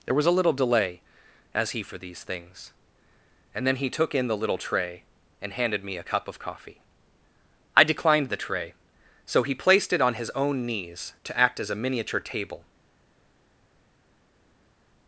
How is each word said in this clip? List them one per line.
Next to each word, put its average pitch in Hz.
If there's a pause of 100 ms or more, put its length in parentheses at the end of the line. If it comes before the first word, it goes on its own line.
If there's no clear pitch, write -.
There 127
was 143
a 170
little 175
delay 117 (520)
as 110
he 110
for 101
these 90
things; 90 (800)
and 120
then 131
he 131
took 160
in 127
the 110
little 104
tray, 90 (340)
and 101
handed 110
me 95
a 85
cup -
of 98
coffee. - (920)
I 143
declined 151
the 101
tray; 87 (500)
so 131
he 131
placed 190
it 165
on 123
his 117
own 139
knees, 92 (100)
to -
act 123
as 104
a 104
miniature 117
table. 98 (2500)